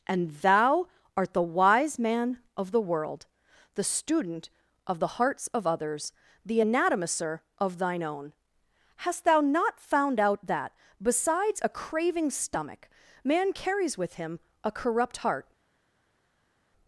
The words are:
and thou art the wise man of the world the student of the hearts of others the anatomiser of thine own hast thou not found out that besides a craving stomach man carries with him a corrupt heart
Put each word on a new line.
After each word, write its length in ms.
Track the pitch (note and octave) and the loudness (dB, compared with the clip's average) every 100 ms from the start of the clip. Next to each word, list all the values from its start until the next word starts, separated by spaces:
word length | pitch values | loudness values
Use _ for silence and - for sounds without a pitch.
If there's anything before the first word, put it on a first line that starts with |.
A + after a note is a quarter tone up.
| - | -2
and 240 | F#3 E3+ | -2 -2
thou 520 | D3 G3 G3 B3 D#4+ F4+ _ _ | 0 4 6 6 2 -2 _ _
art 180 | - F3+ | -4 -2
the 80 | F3 | -2
wise 580 | E3+ E3 F#3+ A3+ D4+ - | -2 4 6 6 2 -2
man 400 | A3+ A#3 A#3+ B3 _ - | -2 0 -2 -6 _ -8
of 140 | F#3+ | -2
the 100 | A3+ | -2
world 440 | F#3+ D#3+ D3+ D3 - _ _ _ _ | 0 -2 -4 -10 -16 _ _ _ _
the 80 | - | -6
student 680 | F#3+ - - D#4+ F#3 E3 - _ _ _ - | -2 -4 0 -2 0 -8 -12 _ _ _ -8
of 120 | E3+ | -2
the 80 | |
hearts 440 | E3+ - A#3+ - - | -4 0 0 0 -6
of 180 | A#3+ E3+ | -2 -2
others 460 | E3 D3+ D3+ - _ _ _ | -2 -4 -6 -10 _ _ _
the 160 | F#3+ A3+ | -2 2
anatomiser 800 | A3 B3 F4+ A#3+ E3 - E3 D#3+ _ _ | 4 4 2 0 -2 -4 -4 -6 _ _
of 200 | G3 F3 | -4 -2
thine 260 | F3+ F3+ | -4 -2
own 300 | D#3+ D3 D3 _ _ _ _ _ _ - | -4 -6 -12 _ _ _ _ _ _ -6
hast 260 | F4 E4+ | -6 0
thou 160 | F4 D#4 | 4 6
not 400 | C#4+ D#4 G#4 - | 4 2 0 -2
found 400 | - D4 C#4+ A#3 | 0 2 2 2
out 260 | G3+ G3+ - | 2 2 -2
that 260 | D#3+ C3 _ _ _ | -4 -4 _ _ _
besides 580 | G3+ A#3+ - E4 G#4+ G#4 | 0 0 0 0 0 -2
a 60 | - | -4
craving 600 | - - D#4+ E4+ E4+ D4+ | -4 -6 -2 -2 0 -2
stomach 580 | - - E3 D3+ - - _ _ - | -4 -4 -4 -6 -14 -20 _ _ -8
man 280 | B3+ E4 G4 | 0 0 0
carries 460 | - F#4 G4+ E4+ - | -2 -2 0 -2 -2
with 160 | F3 | -6
him 260 | - D#3+ E3 _ _ | -6 -10 -10 _ _
a 80 | G#3+ | -6
corrupt 480 | - B3 A3+ B3 - | -4 -2 0 -2 -2
heart 280 | A3+ C#3 - _ _ _ _ _ _ _ _ _ _ _ _ _ | -2 -2 -6 _ _ _ _ _ _ _ _ _ _ _ _ _